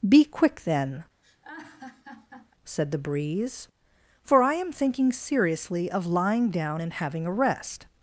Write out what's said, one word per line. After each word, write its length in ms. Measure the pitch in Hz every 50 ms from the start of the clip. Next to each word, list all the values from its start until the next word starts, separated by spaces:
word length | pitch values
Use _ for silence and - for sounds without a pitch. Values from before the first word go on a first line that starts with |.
| -
"Be 180 | 196 247 302 294
quick 380 | - - - 330 302 - - -
then," 400 | 170 156 143 135 135 135 143 170 _ _ _ _ _ _ _ _ - 311 320 302 - - - 269 254 - _ _ 277 254 - _ _ 262 254 - _ _ _ _
said 260 | - - - 151 143
the 80 | 160 147
breeze, 720 | 139 151 143 143 147 151 165 196 233 262 - - - _ _ _ _ _ _ _ _ _ _ _ _
"for 180 | - 285 262
I 120 | 247 269 302
am 180 | 339 370 359
thinking 400 | 277 - 277 269 247 - 262 262
seriously 760 | 247 - - - 294 262 196 165 160 - - - 180 175 175 180
of 160 | 180 - 170
lying 460 | 170 175 180 180 202 220 240 240 220
down 320 | 170 175 156 151 151 160
and 140 | 165 170 -
having 320 | - 175 143 151 160 160
a 80 | 175 185
rest." 520 | 220 269 247 156 - - - - - - - _ _